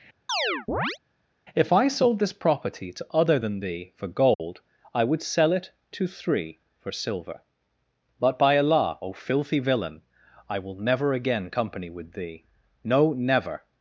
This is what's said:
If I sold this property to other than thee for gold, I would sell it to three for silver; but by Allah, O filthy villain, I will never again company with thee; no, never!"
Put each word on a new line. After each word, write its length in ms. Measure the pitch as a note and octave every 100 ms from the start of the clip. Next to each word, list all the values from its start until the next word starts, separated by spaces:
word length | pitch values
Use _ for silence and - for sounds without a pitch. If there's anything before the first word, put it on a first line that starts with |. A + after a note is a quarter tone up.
| - _ - G5 - - - E4+ - - _ _ _ _ -
If 180 | - D#3
I 140 | F3+ C4+
sold 320 | C4+ B3 G#3+
this 140 | G3+
property 600 | - F3 C#3+ - - F2+
to 140 | F2 -
other 280 | D#3+ E3 C#3+
than 240 | A2 G2+
thee 340 | G2 F2 F2+ _
for 120 | F#2+
gold, 540 | - C3+ A2 E2 - _ _ -
I 100 | B2
would 180 | A#2 D#3
sell 300 | - - D#3+
it 200 | F3+ F3+ _ _
to 160 | - F#3
three 520 | - - B2 D#2+ - _ _
for 120 | G2
silver; 500 | - - F#2+ E2 D#2+ _ _ _ _ _ _ _ _
but 180 | B2+ C3
by 200 | C#3 C#3+
Allah, 400 | D3 D#3 F#2+ D#2
O 120 | F#2+
filthy 460 | F#2+ - C3+ C#3+ D3
villain, 420 | C3 B2+ E2 D#2 _ _ _ - _
I 80 | G2+
will 160 | F#2 F#2+
never 380 | A2 B2+ C#3+
again 360 | C3 B2+ A2+ F2+
company 400 | B2 A2 G2 F2
with 240 | F2 E2+
thee; 320 | - E2+ E2 _ _ _ _
no, 300 | G#2+ C3 D#3
never!" 500 | B2+ B2 C3 F2 D#2 _ _